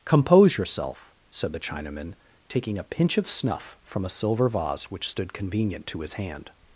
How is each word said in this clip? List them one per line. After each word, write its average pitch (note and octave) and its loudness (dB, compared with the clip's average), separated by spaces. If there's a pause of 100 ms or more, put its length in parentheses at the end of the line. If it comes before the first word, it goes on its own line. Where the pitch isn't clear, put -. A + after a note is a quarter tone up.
"Compose F3 6
yourself," - -4 (160)
said - -4
the D#2+ -8
Chinaman, D2+ -8 (320)
taking A2 -2
a - -8
pinch - 0
of F#3+ -4
snuff - -4
from - -4
a F#2 -4
silver A2+ 2
vase D#2 -2
which - -6
stood F#2+ -6
convenient G2+ -2
to - -8
his D#2 -6
hand. F2 -8 (240)